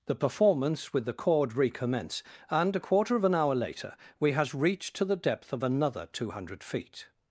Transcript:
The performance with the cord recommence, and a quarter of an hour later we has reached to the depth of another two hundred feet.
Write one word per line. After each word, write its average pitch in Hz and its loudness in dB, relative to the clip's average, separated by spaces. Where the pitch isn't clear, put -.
The 135 0
performance 151 2
with 123 0
the 117 -4
cord 147 2
recommence, 123 -2
and 175 0
a 185 0
quarter 214 2
of 220 0
an 185 4
hour 147 2
later 113 -4
we 147 4
has 139 0
reached 160 -2
to 196 0
the 190 0
depth - -2
of 120 -4
another 131 0
two 110 -4
hundred 95 -10
feet. - -8